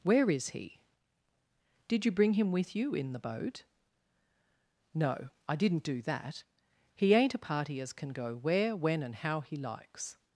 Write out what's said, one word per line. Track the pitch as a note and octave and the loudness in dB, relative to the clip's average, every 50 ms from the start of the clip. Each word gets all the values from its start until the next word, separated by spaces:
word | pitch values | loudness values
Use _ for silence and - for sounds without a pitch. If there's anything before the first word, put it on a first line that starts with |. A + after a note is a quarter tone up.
| - | 4
Where | E3+ A3+ C4+ C#4 G#3 | 4 4 6 6 4
is | D3+ C3 - - | 2 0 -2 -6
he? | - - F#2+ E2 - _ _ _ _ _ _ _ _ _ _ _ _ _ _ _ _ _ _ _ _ _ _ | -8 -10 -12 -12 -16 _ _ _ _ _ _ _ _ _ _ _ _ _ _ _ _ _ _ _ _ _ _
Did | - A3+ A3+ - | 0 0 2 2
you | A#3+ | 2
bring | F3+ F#3+ G#3 G#3+ G#3+ | 4 6 4 6 6
him | G#3+ A3 F#3+ | 4 2 4
with | F3+ F3+ F3+ - - | 2 0 0 0 -2
you | G3+ B3 D4 - | -4 -2 -2 -2
in | - C3+ C3+ B2+ | -2 -4 -4 -6
the | B2 | -6
boat?"" | - A#2+ A2+ A2+ - B3+ - - - _ _ _ _ _ _ _ _ _ _ _ _ _ _ _ _ _ _ _ _ _ _ _ _ _ _ | -6 -6 -6 -4 -4 -6 -6 -8 -20 _ _ _ _ _ _ _ _ _ _ _ _ _ _ _ _ _ _ _ _ _ _ _ _ _ _
No, | D#3+ D#3 C3+ B2 - C3 C3 _ _ _ | 0 0 0 0 -4 -8 -14 _ _ _
I | - D3+ | -6 -2
didn't | C#3+ G3+ G#3+ F3 D#3 - | 0 2 2 2 0 0
do | D#3 C3+ A#2+ | -2 -4 -4
that. | A2 D#3+ D3 - - C3+ - - - _ _ _ _ _ _ _ _ _ _ | -2 -4 -4 -4 -6 -10 -12 -12 -18 _ _ _ _ _ _ _ _ _ _
He | - G3+ G3 G#3 | 2 6 6 8
ain't | A3+ C4 C4+ B3+ | 6 6 4 0
a | A#3 | -4
party | - - D#3 D3 C#3+ D3+ C#3+ C3 | -4 -2 -2 -2 -2 -4 -4 -6
as | C3 B2+ - | -6 -8 -8
can | - D3+ C#3 | -10 -10 -8
go | C3 C3 A#2+ A#2 A#2 | -6 -6 -6 -6 -6
where, | A#2+ B2 D#3 F3 F#3+ G#3 A3+ A3 | -4 -2 0 2 2 2 0 -2
when, | F#3 D3+ D#3+ D#3+ D#3+ C#3 | 0 0 0 0 0 -2
and | A#2+ A2+ | -6 -8
how | - - D#3 D#3 D#3 | -6 -4 -4 -4 -4
he | C#3+ - D#3 | -4 -6 -8
likes. | C#3+ C3+ A#2+ A2+ - - _ - - - - - _ _ _ _ | -6 -6 -6 -8 -8 -12 _ -14 -12 -12 -12 -12 _ _ _ _